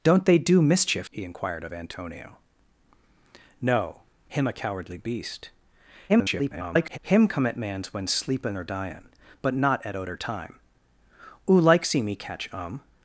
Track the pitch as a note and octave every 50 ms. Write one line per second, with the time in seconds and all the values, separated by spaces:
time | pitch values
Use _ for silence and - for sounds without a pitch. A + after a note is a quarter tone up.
0 | _ D#3 F3 F#3+ F#3+ - F3 E3 C#3+ F3 F3+ F#3 D#3 C#3+ F3 F#3 - - - -
1 | - - - - F#2+ F2+ F2 - - F#2 E2+ D#2+ E2+ E2 E2+ E2+ E2+ E2 - -
2 | F2+ E2+ D2+ F2 - - - _ _ _ _ _ _ _ _ _ _ _ _ _
3 | _ _ _ _ _ _ - - _ _ _ _ A#2+ B2 B2 A2+ F#2 D#2+ - -
4 | _ _ _ _ _ _ - D3+ C#3 B2 - - - G#2+ G2+ F#2+ F2 E2+ F2+ E2+
5 | - A2+ A#2+ G#2+ F#2+ - - - - - _ _ _ _ _ _ _ _ - -
6 | - - G3 A#3 G3+ F#3 - - C#3+ C#3 - D#3 F3+ F3 E3 E3+ E3 - - -
7 | _ - F#3 A3 A3+ G3+ - D3+ B2+ A#2+ - A#2 A2+ G2+ G2 F#2+ F#2+ - - G2+
8 | F#2+ F2+ - - - - C3+ C3 - A#2 G2+ F#2+ F2 D#2+ G2 F#2+ F#2+ F2+ D2+ -
9 | - - _ _ _ - - _ - C3+ B2+ C3+ C3+ C#3 C3 - - A2 G2 F#2+
10 | F#2 F2+ F2 - - - A2+ F#2 E2 - - _ _ _ _ _ _ _ _ _
11 | _ _ _ _ - - - _ _ - F#3+ F#3 D#3+ E3 E3 F3 - - - D3
12 | A2 G#2 G2+ - - - F2+ - - - - F#2+ F2+ E2+ G#2+ C#3 _ _ _ _